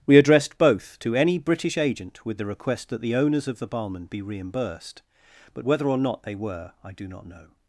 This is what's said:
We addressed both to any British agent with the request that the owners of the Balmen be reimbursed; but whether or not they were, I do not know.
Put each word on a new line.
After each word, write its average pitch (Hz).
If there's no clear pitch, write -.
We 139
addressed 143
both 139
to 117
any 165
British 165
agent 120
with 110
the 107
request 107
that 117
the 117
owners 147
of 131
the 120
Balmen 95
be 104
reimbursed; 98
but 127
whether 143
or 135
not 131
they 104
were, 92
I 95
do 98
not 92
know. 85